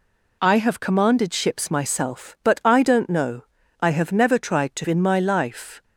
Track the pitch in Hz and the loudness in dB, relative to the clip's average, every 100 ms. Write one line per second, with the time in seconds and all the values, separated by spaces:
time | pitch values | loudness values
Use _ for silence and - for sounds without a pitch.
0 | _ _ _ _ 185 214 226 - - 190 | _ _ _ _ 2 2 2 -2 -2 2
1 | 208 247 196 - - - - 147 143 - | 2 2 0 -2 -4 -4 -4 -4 -4 -4
2 | 131 123 - - 226 214 226 247 269 240 | -6 -8 -16 -2 0 2 2 4 4 2
3 | - 170 131 120 _ _ _ _ 175 156 | 2 -2 -2 -6 _ _ _ _ -2 0
4 | 165 196 240 247 - 156 139 - 165 165 | -2 0 2 0 0 -2 -2 -6 -2 0
5 | 190 190 185 196 123 - - - _ | 2 0 0 -2 -2 -8 -20 -20 _